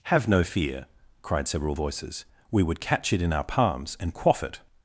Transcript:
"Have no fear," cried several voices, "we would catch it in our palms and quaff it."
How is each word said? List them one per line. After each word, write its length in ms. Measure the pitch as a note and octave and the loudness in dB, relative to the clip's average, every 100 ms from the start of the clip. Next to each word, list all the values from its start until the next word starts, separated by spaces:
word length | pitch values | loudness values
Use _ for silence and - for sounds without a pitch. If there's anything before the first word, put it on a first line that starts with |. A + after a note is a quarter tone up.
"Have 240 | - E3 A2+ | 4 2 6
no 160 | F#2+ | 4
fear," 420 | E2+ G2+ D2 C2 C2 _ _ _ | 4 0 -2 -4 -12 _ _ _
cried 280 | - D#2+ C#2 | -2 -2 0
several 280 | D#2+ D2+ | -2 -2
voices, 520 | C#2+ D2 - D2+ - - _ _ | -2 -4 -6 -10 -12 -16 _ _
"we 120 | G#2+ | 2
would 180 | E2+ D#2+ | 2 0
catch 320 | - D3+ - | -2 -2 0
it 100 | G2 | 0
in 100 | E2+ | 2
our 120 | D#2 | -2
palms 520 | - - A2+ C2 C#2+ - | -2 2 2 0 -10 -6
and 160 | F2 | -8
quaff 280 | - E3+ - | 0 2 2
it." 180 | C2 - _ _ | -2 -12 _ _